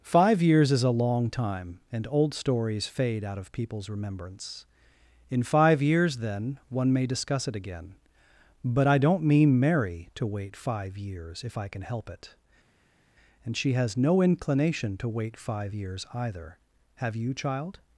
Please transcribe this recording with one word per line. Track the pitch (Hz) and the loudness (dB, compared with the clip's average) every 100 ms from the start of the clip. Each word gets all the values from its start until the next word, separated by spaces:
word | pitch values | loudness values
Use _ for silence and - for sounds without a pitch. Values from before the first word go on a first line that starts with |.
Five | - 170 196 214 | 4 4 6 4
years | 170 156 143 | 6 6 6
is | 135 | 4
a | 127 | 2
long | 117 120 120 117 | 2 2 0 -2
time, | - 110 92 87 90 _ | -2 -4 -4 -8 -14 _
and | 117 110 | -8 -2
old | 147 151 | 0 0
stories | - - 120 113 107 - | 0 -2 0 -2 -4 -6
fade | - 127 110 | -2 -2 -2
out | 101 98 | -6 -8
of | 92 | -8
people's | - 113 110 98 | -8 -6 -8 -8
remembrance. | 104 104 95 90 95 - - - _ _ _ _ _ _ | -8 -8 -8 -12 -14 -14 -14 -18 _ _ _ _ _ _
In | 127 | -2
five | 120 151 160 156 | 2 6 6 6
years, | 143 165 175 127 | 4 2 2 -2
then, | 110 101 117 139 _ | -6 -6 -6 -8 _
one | 123 127 | 0 2
may | 131 | 2
discuss | 127 127 - 135 135 | 0 -4 -4 -4 -4
it | |
again; | 110 95 87 87 95 _ _ _ _ _ _ | -8 -10 -12 -14 -20 _ _ _ _ _ _
but | 127 120 139 | -2 2 4
I | 143 | 6
don't | 139 185 | 4 4
mean | 156 147 151 127 | 4 6 8 6
Mary | 139 170 98 85 85 | 4 2 0 -6 -14
to | - | -8
wait | 110 101 98 | -6 -4 -8
five | - - 110 98 98 | -8 -6 -4 -6 -10
years | 101 92 82 85 | -10 -10 -12 -12
if | 120 117 | -10 -8
I | 101 | -10
can | 98 | -10
help | 92 120 - | -8 -8 -10
it, | 87 - _ _ _ _ _ _ _ _ _ _ _ | -16 -20 _ _ _ _ _ _ _ _ _ _ _
and | - 117 | -8 -4
she | 143 | 0
has | 127 123 127 | 0 0 2
no | 135 190 | 2 4
inclination | 185 175 - 139 160 151 110 95 | 4 2 0 0 0 -2 -6 -6
to | 120 | -6
wait | 113 113 110 | -4 -6 -8
five | - 107 101 | -8 -6 -6
years | 104 95 92 - | -8 -8 -10 -10
either, | 120 120 92 82 - _ _ _ _ | -6 -6 -8 -14 -18 _ _ _ _
have | 120 110 | -6 -4
you, | 117 | -4
child?" | 131 147 135 160 - _ | -4 -6 -6 -8 -14 _